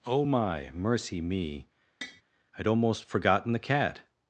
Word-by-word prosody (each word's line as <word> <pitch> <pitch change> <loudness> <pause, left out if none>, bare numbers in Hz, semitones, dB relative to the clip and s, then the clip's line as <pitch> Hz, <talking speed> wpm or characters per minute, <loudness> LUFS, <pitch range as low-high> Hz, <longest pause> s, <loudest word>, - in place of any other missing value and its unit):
Oh, 135 +4 +2
my, 105 - 0
mercy 105 0 -1
me! 80 -6 -5 0.9
I'd - - -5
almost 115 0 +2
forgotten 105 +2 +2
the 115 - 0
cat." 140 +4 0
110 Hz, 125 wpm, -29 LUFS, 90-120 Hz, 0.9 s, Oh